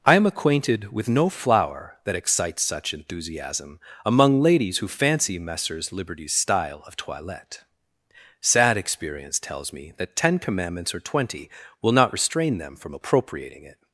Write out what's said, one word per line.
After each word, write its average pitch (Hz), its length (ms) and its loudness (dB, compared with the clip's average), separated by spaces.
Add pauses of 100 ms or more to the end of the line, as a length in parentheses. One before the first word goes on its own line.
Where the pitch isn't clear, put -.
I 147 120 8
am 208 100 6
acquainted 139 640 0
with 107 160 -4
no 139 220 2
flower 78 760 0
that 98 100 -2
excites 87 480 -2
such - 280 -6
enthusiasm 76 880 -10 (260)
among 135 360 6
ladies 147 360 2
who 101 100 -4
fancy 139 520 0
Messrs. 82 520 -8
Liberty's 85 420 -8
style 76 540 -2
of - 80 -20
toilette; 76 720 -12 (760)
sad 120 380 4
experience 73 640 -6
tells 71 320 -10
me 73 240 -14
that - 180 -8
ten 175 240 2
commandments 87 560 -4
or 87 60 -8
twenty 120 480 -4 (320)
will 113 100 4
not 123 220 6
restrain 160 460 -2
them 69 180 -12
from 76 160 -14
appropriating 69 720 -2
it. - 120 -20 (160)